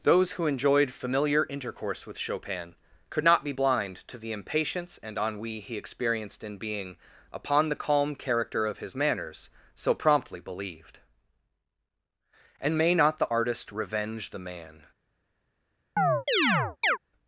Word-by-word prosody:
Those 180 +1 +5
who 170 -3 -1
enjoyed 140 0 +4
familiar 145 +4 +1
intercourse 140 -3 -6
with - - -11
Chopin, 90 -3 -5 0.4
could 155 - -1
not 170 +1 +7
be 145 - -3
blind 130 -9 +1
to 125 - -11
the 115 0 -6
impatience 155 - -2
and 110 0 -11
ennui 110 +1 -3
he 105 +2 -7
experienced 115 -4 -3
in 105 -2 -9
being, 100 -4 -5 0.4
upon 150 +2 +2
the 150 - 0
calm 145 0 +1
character 115 -4 -1
of 105 - -5
his - - -8
manners, - - -1 0.3
so - - +1
promptly 150 - +2
believed. 90 -4 -10 1.6
And 155 +3 +1
may 165 +3 +4
not 155 -2 +4
the - - +1
artist 115 -1 -1
revenge 110 0 -4
the - - -9
man? 80 -4 -12
120 Hz, 130 wpm, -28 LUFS, 105-145 Hz, 1.6 s, not